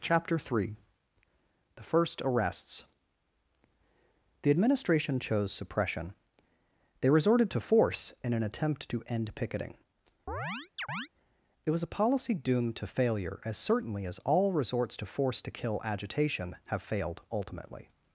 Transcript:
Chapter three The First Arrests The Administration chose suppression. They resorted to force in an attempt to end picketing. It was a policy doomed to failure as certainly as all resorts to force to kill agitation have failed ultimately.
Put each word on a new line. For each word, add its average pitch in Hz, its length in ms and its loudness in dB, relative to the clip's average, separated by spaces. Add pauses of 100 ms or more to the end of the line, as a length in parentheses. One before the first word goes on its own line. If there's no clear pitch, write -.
Chapter 165 360 2
three 107 380 -2 (960)
The - 80 -16
First - 420 2
Arrests 117 600 0 (1600)
The 147 80 4
Administration 160 720 2
chose 104 320 0
suppression. 92 640 -4 (840)
They 131 100 6
resorted 202 400 6
to 156 80 0
force - 560 2 (100)
in 120 80 0
an 113 100 2
attempt 139 460 -2
to 113 200 -4
end 113 280 -2
picketing. - 400 -4 (1900)
It 151 60 0
was 165 140 0
a - 80 -10
policy 240 420 2
doomed 123 400 2
to - 120 -6
failure 110 580 0
as 113 120 -4
certainly 113 480 -2
as 90 200 -4
all 185 260 2
resorts 123 460 0
to - 80 -6
force 131 380 -2
to - 80 -8
kill 110 340 -4
agitation 104 800 -2
have 101 180 -4
failed 90 380 -4 (100)
ultimately. - 580 -8 (260)